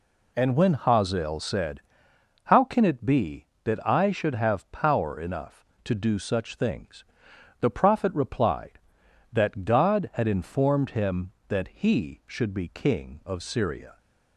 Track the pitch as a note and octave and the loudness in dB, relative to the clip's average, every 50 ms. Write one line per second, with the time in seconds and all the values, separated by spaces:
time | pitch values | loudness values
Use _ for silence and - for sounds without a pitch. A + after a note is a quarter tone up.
0 | _ _ _ _ _ _ _ A#2+ B2+ C3 B2 C#3 F#3 G3 D#3 A#2 - B2+ A#2+ A2 | _ _ _ _ _ _ _ 0 0 2 4 4 4 4 2 2 2 4 4 4
1 | G2+ F2+ G2 F2+ D#2 D2+ D#2 D#2 - - - G2+ E2+ D2+ D2 - _ _ _ _ | 4 2 0 -2 -2 -2 -4 -6 -6 -4 -2 -2 -2 -4 -6 -10 _ _ _ _
2 | _ _ _ _ _ _ _ _ _ - G3 A#3+ B3+ B3+ - B3 A3+ F3+ D3 - | _ _ _ _ _ _ _ _ _ 4 4 4 4 2 2 2 2 2 2 0
3 | - A#2+ C#3+ C#3 G2 D2+ C#2+ C#2 _ _ _ _ _ A2+ A2 - - A2 A#2+ D#3 | 0 2 2 2 2 -2 -6 -12 _ _ _ _ _ -4 -4 -2 0 0 2 2
4 | F#3+ G3+ F#3 - - D#3 B2+ A2 A#2 A2+ G#2 F#2+ - _ - - - D#3 C#3+ A2+ | 2 0 0 -2 -4 -4 -2 0 2 2 0 0 -4 _ -8 -2 0 2 2 2
5 | E2 D2+ C2+ D2 E2 F2 F2+ D#2 - - - _ _ _ _ _ _ - B2 G2+ | 0 -2 -6 -6 -6 -6 -6 -6 -8 -12 -18 _ _ _ _ _ _ -4 -4 0
6 | G2 A2+ G#2+ G2 - - B2 A#2 - - - _ C3+ A2+ D2 A#1 - _ - - | 0 0 0 0 -2 -2 -4 -4 -4 -6 -6 _ -4 -4 -4 -8 -12 _ -20 -20
7 | - _ _ _ _ - - - - - _ _ - A#2+ - - - G3 A3 - | -20 _ _ _ _ -20 -20 -20 -20 -20 _ _ -2 -2 0 4 4 4 4 4
8 | - F#3+ E3 D#3 C3 - - - A#2+ G#2 D2+ A#1 A1 - _ - _ _ _ _ | 0 -2 0 -2 -4 -4 0 0 0 0 0 -2 -8 -18 _ -20 _ _ _ _
9 | _ _ _ _ _ _ - A2+ G#2+ G#2 - G2 F#2 F2+ A2+ B2+ D#3+ G3 G#3+ G#3 | _ _ _ _ _ _ 0 0 0 0 0 -6 -2 2 2 4 4 4 2 0
10 | E3+ - - - A#2 A2 G#2 F#2 E2+ - - C#3 C3+ C#3 C#3+ C#3+ C3+ - - A2+ | -2 -4 -4 -2 0 0 0 0 -2 -4 -2 0 2 2 2 2 0 -2 -2 -2
11 | G#2 G2 F#2 F2+ F2+ F#2 _ _ _ _ G#2 F#2+ F2+ - - - - G#3+ A3 B2+ | -2 0 -2 -2 -6 -8 _ _ _ _ -4 -4 -4 -4 -8 -2 0 0 2 0
12 | E2+ C#2 C2 - _ - - - B2+ G#2 F#2+ G2 F2+ E2 _ - - D3 A2+ D2+ | -2 -4 -12 -18 _ -18 -6 -4 -4 -2 -2 -4 -6 -6 _ -2 -2 0 0 0
13 | C2+ C2 C#2 D2+ _ F#2 F#2+ F2+ - - - B2 G#2+ - C#2 A#1 - A#1+ - _ | -6 -12 -16 -16 _ -8 -8 -8 -8 -6 -2 -2 -2 -2 -4 -8 -14 -20 -20 _
14 | _ _ _ _ _ _ _ | _ _ _ _ _ _ _